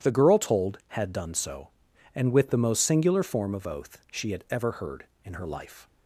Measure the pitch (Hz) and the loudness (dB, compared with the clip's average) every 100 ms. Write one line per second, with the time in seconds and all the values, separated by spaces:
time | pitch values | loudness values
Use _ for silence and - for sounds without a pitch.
0 | 139 120 147 208 - 104 95 - _ - | 0 6 6 6 4 0 0 -6 _ -6
1 | 98 92 82 85 - 69 69 _ _ _ | -4 -4 -6 -8 -8 -10 -14 _ _ _
2 | - 135 127 131 135 123 117 110 - 156 | -14 -2 4 4 4 2 2 0 2 4
3 | 170 190 - 120 101 101 92 73 - - | 4 2 0 -2 -2 -4 -6 -8 -12 -20
4 | _ - 110 95 - 123 117 - 85 67 | _ -8 -6 -6 -6 -4 -4 -4 -10 -10
5 | - _ - 87 85 76 - - - _ | -16 _ -14 -10 -8 -8 -12 -20 -20 _